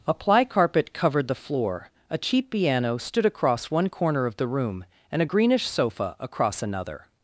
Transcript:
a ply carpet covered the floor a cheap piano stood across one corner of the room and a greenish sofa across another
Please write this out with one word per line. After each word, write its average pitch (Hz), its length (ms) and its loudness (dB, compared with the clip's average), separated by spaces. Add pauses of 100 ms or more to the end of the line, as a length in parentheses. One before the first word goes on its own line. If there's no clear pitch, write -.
a 160 80 0
ply 220 300 4
carpet 175 480 2
covered 143 340 0
the 127 80 -2
floor 113 560 -4 (180)
a 160 80 -4
cheap 262 340 -2
piano 127 460 0
stood 220 280 -2
across 139 440 0
one 170 180 0
corner 151 380 0
of 113 120 -4
the 131 100 -2
room 117 360 -4 (280)
and 156 100 -2
a 170 40 2
greenish 226 440 2
sofa 110 500 -2
across 117 440 -2
another 92 460 -6 (160)